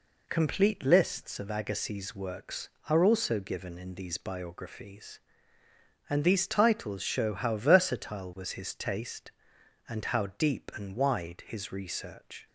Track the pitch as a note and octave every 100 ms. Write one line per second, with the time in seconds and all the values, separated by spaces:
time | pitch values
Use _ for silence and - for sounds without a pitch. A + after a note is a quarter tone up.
0 | _ _ _ - D#3 - G#3 - C3 F3+
1 | - - - - G2+ G#2+ G#2+ G2+ - G2+
2 | F#2+ G2 F#2 F2+ - - - _ - D#3+
3 | F#3 A3+ - G#2+ F#2 F2+ F2+ F2 F#2 F2+
4 | F#2 E2+ - F#2 F2 F2 F#2 - G2+ G2+
5 | - - _ _ _ _ _ _ _ _
6 | _ D3 D#3 F#3+ - - A3+ - A2 G2
7 | - - A2+ G2 B2 A2 A#2+ F3 - A#2+
8 | - G#2 F#2 F#2 F#2 - F#2 - - G2+
9 | A#2+ - - _ _ _ _ _ - A2
10 | - A#2 G2+ _ D3+ B2 - - G2 G2+
11 | C#3 A2 E2+ E2+ - G#2+ - G2 F#2 -
12 | F2+ F2 _ - -